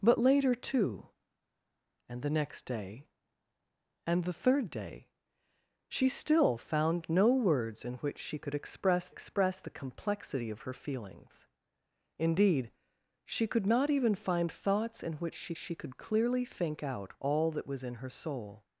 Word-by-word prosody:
But 235 +3 +8
later 265 +1 +5
too, 225 - 0 1.0
and 120 0 -7
the 145 - 0
next 150 -1 -2
day 110 +2 -6 1.0
and 175 +1 +2
the 180 +1 -2
third 255 - +2
day, 100 - -8 0.8
she 260 - +3
still 305 - +4
found 160 +6 0
no 185 +7 +6
words 150 - +2
in 125 0 -4
which 145 +3 -4
she 150 - -5
could 145 0 -5
express 180 +4 0
express 190 -2 -1
the - - -10
complexity 135 - -4
of 105 - -8
her 130 - -6
feelings; 125 -9 -9 0.7
indeed, 165 - +4 0.5
she 225 - 0
could 225 -3 +1
not 250 +7 +4
even 255 -7 +4
find 175 -4 0
thoughts 220 +3 -1
in 165 - -3
which 165 +2 -5
she 170 - -5
she 170 - -5
could 130 -5 -10
clearly 240 +3 +1
think 155 -9 -4
out 125 -9 -5
all 155 +4 +2
that 150 - -5
was 135 -2 -5
in 125 -1 -5
her 130 +2 -8
soul. 110 -8 -6
165 Hz, 155 wpm, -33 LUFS, 130-210 Hz, 1.0 s, But